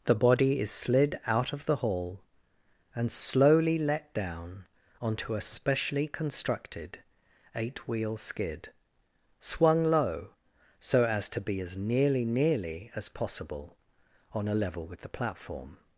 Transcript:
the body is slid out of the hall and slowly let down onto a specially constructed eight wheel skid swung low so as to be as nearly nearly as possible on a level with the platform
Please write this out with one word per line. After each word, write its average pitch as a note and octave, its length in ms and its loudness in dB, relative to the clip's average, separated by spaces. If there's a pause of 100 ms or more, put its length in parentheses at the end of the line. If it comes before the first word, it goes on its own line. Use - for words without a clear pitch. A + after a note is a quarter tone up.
the A#2+ 100 6
body B2+ 440 4
is G#2+ 120 -2
slid C#3 560 2
out A#2 260 0
of C#3+ 140 -6
the C#3+ 100 2
hall F2+ 440 -4 (760)
and A#2 160 -2
slowly D#3+ 680 4
let D3+ 380 -4
down F2+ 500 -6 (360)
onto A2 340 -4
a G#2+ 60 -2
specially - 680 -2
constructed - 920 -4 (560)
eight A#2 320 -6
wheel A2 280 -2
skid D#2+ 520 -4 (720)
swung D#3+ 420 4
low D3 460 2 (500)
so B2 260 4
as A2 260 0
to A2 100 -4
be G2 180 -2
as F#2 180 -6
nearly B2 480 2
nearly A2+ 680 0
as - 140 -6
possible - 680 -6 (560)
on G#2 140 -2
a G#2+ 80 2
level F2 320 0
with F2 140 -12
the - 80 -12
platform E2+ 680 -8 (180)